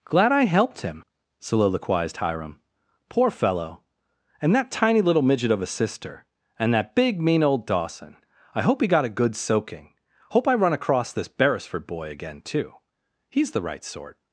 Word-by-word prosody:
"Glad 190 +9 +4
I 280 -1 +5
helped 210 +4 +2
him," 80 0 -8 0.4
soliloquized 100 -4 0
Hiram. 80 -2 -5 0.5
"Poor 250 +1 +3
fellow! 85 - -3 0.6
And 155 +5 +3
that 260 -1 0
tiny 225 0 +3
little 170 -6 +4
midget 130 -3 +2
of 105 -3 +1
a 90 - -4
sister! - - -6 0.3
And 115 +1 +2
that 110 -2 -1
big, 250 -8 +2
mean 165 -1 +3
old 135 -6 +2
Dawson! - - -4 0.4
I - - -1
hope 255 +6 +2
he 245 - +3
got 165 -7 +3
a - - -4
good 115 +1 -1
soaking! 110 -1 -3 0.4
Hope 235 +5 +2
I 260 - +5
run 185 -8 +3
across 135 -4 -1
this - - -5
Beresford - - 0
boy 80 -2 -8
again, 75 0 -12
too. - - -5 0.6
He's 290 +2 0
the - - -3
right - - -8
sort!" - - -12
140 Hz, 175 wpm, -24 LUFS, -, 0.6 s, I